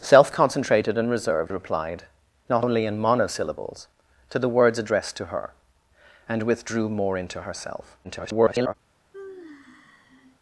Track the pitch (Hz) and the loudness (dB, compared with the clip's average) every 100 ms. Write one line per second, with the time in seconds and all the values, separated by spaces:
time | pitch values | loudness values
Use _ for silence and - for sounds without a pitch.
0 | - 135 147 - 139 147 123 110 107 107 | 10 8 8 2 0 0 2 2 2 -2
1 | 117 120 98 80 82 95 - 85 80 85 | 0 -2 0 -2 -2 -6 -4 -4 -4 -10
2 | - _ _ _ - 120 123 117 110 104 | -14 _ _ _ -2 0 2 0 -2 -2
3 | 110 123 98 - 82 73 50 - - _ | 2 2 0 -2 -6 -6 -10 -14 -20 _
4 | _ _ _ 131 123 120 120 113 107 101 | _ _ _ -2 0 4 4 2 -2 -2
5 | - - 90 87 - _ _ _ _ _ | -2 -12 -8 -8 -10 _ _ _ _ _
6 | - _ - 113 110 117 - 113 107 104 | -20 _ -6 -4 0 -2 -2 -4 -2 -2
7 | 98 92 90 87 95 82 - - - _ | -2 -2 -6 -10 -10 -10 -12 -12 -16 _
8 | 95 - 92 107 113 - 127 - _ _ | -16 -14 -6 2 4 4 -4 -6 _ _
9 | _ - 392 370 330 285 269 254 _ _ | _ -18 -16 -16 -20 -20 -20 -20 _ _
10 | _ 262 262 _ | _ -20 _ _